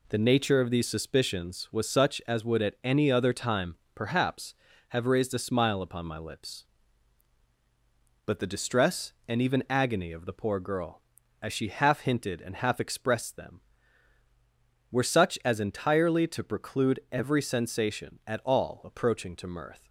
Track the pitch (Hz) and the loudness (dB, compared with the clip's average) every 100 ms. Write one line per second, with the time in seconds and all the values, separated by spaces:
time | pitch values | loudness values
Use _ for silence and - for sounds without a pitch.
0 | _ 107 113 139 - 135 123 120 117 107 | _ 2 4 4 4 4 4 2 0 -4
1 | - 135 127 92 87 90 - 110 110 139 | 0 0 2 -4 -6 -10 -6 -4 0 2
2 | 143 - - 117 113 113 104 - 123 139 | 2 0 -4 -4 0 2 0 -2 0 2
3 | 147 123 127 120 123 104 90 - _ - | 4 4 2 0 -2 -2 -4 -10 _ -8
4 | 110 170 95 - - _ _ _ _ 120 | -2 0 0 -4 -16 _ _ _ _ -2
5 | 120 131 131 123 - 123 113 98 87 87 | 2 2 2 -4 0 2 2 0 -4 -8
6 | 85 80 80 71 - - _ _ _ _ | -8 -10 -12 -14 -14 -16 _ _ _ _
7 | _ _ _ _ _ _ _ _ _ _ | _ _ _ _ _ _ _ _ _ _
8 | _ _ - 104 95 98 - 123 151 - | _ _ -6 -4 -4 -6 -2 2 2 0
9 | - _ - 117 127 131 - 135 131 107 | -12 _ -4 -2 0 0 0 0 2 0
10 | 85 82 92 - 110 98 92 95 85 - | -4 -8 -10 -4 -2 -2 -2 -4 -4 -10
11 | _ _ _ _ 107 - 107 - 143 151 | _ _ _ _ -8 -4 -6 2 4 4
12 | - 120 104 85 - - 123 - 113 - | 0 0 -2 -8 -10 -4 -2 -2 -4 -2
13 | - 113 - - - 87 _ _ _ _ | 2 0 0 -14 -18 -20 _ _ _ _
14 | _ _ _ _ _ _ _ _ _ 120 | _ _ _ _ _ _ _ _ _ -2
15 | 123 165 175 - 127 110 104 - 151 156 | 2 4 4 2 -2 0 -2 -2 2 4
16 | 170 165 165 - - 104 - 135 131 131 | 4 2 0 -4 -6 -6 -4 2 2 2
17 | _ 123 127 147 - 123 113 - 107 - | _ -6 0 0 0 -2 -2 0 -2 -2
18 | - 117 - 110 131 131 80 - - - | -12 -16 -8 -6 2 2 0 -8 -16 -2
19 | 123 110 95 82 92 87 67 - _ | 0 0 -6 -10 -10 -8 -10 -16 _